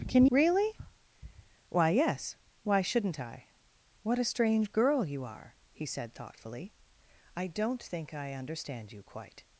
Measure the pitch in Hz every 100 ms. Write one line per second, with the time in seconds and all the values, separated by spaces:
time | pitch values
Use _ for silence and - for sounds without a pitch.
0 | - 254 254 254 330 359 427 427 - _
1 | _ _ - - - _ _ 180 160 202
2 | 302 131 - - _ _ 208 196 180 240
3 | 202 151 117 120 - _ _ _ _ _
4 | 208 240 240 - 226 220 208 - 254 294
5 | 160 139 123 107 - _ _ - 151 -
6 | 117 - 117 - 113 120 190 _ _ _
7 | _ - - - 185 185 220 254 - 165
8 | 156 151 143 135 127 117 - 123 107 104
9 | - 113 95 - -